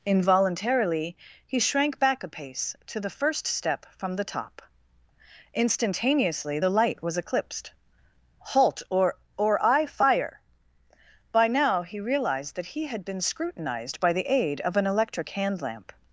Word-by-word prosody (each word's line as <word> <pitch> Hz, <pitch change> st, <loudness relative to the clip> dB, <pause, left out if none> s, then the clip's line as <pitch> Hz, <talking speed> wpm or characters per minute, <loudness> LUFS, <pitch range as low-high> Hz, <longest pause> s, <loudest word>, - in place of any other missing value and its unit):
Involuntarily 190 Hz, -2 st, +2 dB, 0.3 s
he 255 Hz, -, -1 dB
shrank 280 Hz, +4 st, +2 dB
back 265 Hz, -3 st, +3 dB
a -, -, -6 dB
pace, 140 Hz, -5 st, -6 dB
to 220 Hz, -, -6 dB
the 200 Hz, -1 st, -5 dB
first 300 Hz, +2 st, -1 dB
step -, -, -1 dB
from 185 Hz, -1 st, -4 dB
the 205 Hz, -, -1 dB
top. -, -, -8 dB, 0.9 s
Instantaneously 215 Hz, -, +1 dB
the 185 Hz, +4 st, +2 dB
light 220 Hz, -1 st, +2 dB
was 170 Hz, +1 st, -3 dB
eclipsed. 175 Hz, -, -3 dB, 0.7 s
"Halt 270 Hz, -1 st, +3 dB
or 185 Hz, -1 st, +2 dB, 0.2 s
or 210 Hz, +1 st, +2 dB
I 295 Hz, +5 st, +5 dB
fire!" 275 Hz, -1 st, +2 dB, 0.9 s
By 225 Hz, 0 st, +6 dB
now 260 Hz, -8 st, +3 dB
he 190 Hz, +4 st, -10 dB
realized 205 Hz, -, -1 dB
that 180 Hz, -1 st, -6 dB
he 305 Hz, +8 st, -5 dB
had 220 Hz, -8 st, -6 dB
been 195 Hz, +1 st, -6 dB
scrutinized 155 Hz, -, -3 dB
by 175 Hz, -2 st, +4 dB
the 185 Hz, +1 st, -1 dB
aid 200 Hz, -, +1 dB
of 180 Hz, +3 st, -2 dB
an 200 Hz, -1 st, +3 dB
electric 195 Hz, -5 st, -1 dB
hand 195 Hz, -1 st, -2 dB
lamp. 110 Hz, -4 st, -8 dB
195 Hz, 150 wpm, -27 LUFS, 175-250 Hz, 0.9 s, By